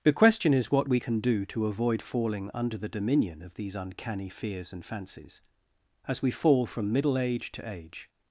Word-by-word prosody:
The 150 - +7
question 220 -3 +7
is 130 -3 +2
what 140 0 +3
we 125 -2 +3
can 115 -2 -2
do 110 -5 +1
to 110 +1 -2
avoid 115 +2 0
falling 105 -5 -3
under 120 -2 -2
the 105 0 -6
dominion 105 - +1
of 90 0 -15
these 100 -2 -7
uncanny 95 +1 -6
fears 95 -2 -7
and 90 -3 -11
fancies, 95 -4 -10 0.7
as - - -2
we 130 - +2
fall 130 -4 +4
from 105 -2 -3
middle 140 0 +3
age 125 -2 -1
to - - -9
age. 85 -6 -11
110 Hz, 195 wpm, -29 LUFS, 100-125 Hz, 0.7 s, The